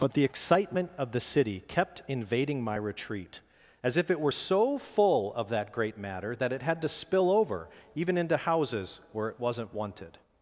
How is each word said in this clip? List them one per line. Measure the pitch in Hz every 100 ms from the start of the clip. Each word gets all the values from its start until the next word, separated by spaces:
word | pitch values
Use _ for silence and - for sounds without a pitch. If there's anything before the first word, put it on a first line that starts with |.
But | 139
the | -
excitement | 135 - - 180 208 185 180 -
of | 127
the | 117
city | - 147 113 92
kept | - - - - -
invading | 131 104 120 143 139
my | 113
retreat, | 107 104 101 - 107 85 - _ _ - _
as | 127 131
if | 170
it | 160
were | 147
so | - - 190 240 285
full | - - 202 139 101
of | - 107
that | 113 104
great | - 110 107
matter | 101 92 101 120
that | 127
it | 131
had | 135 165
to | 156
spill | - - 190 180
over | 208 180 92 80 - - 147
even | 175 180
into | 165 156
houses | - 165 135 110 92 - -
where | 110 107
it | 101
wasn't | 120 120 107
wanted. | 107 104 - 82 - _ _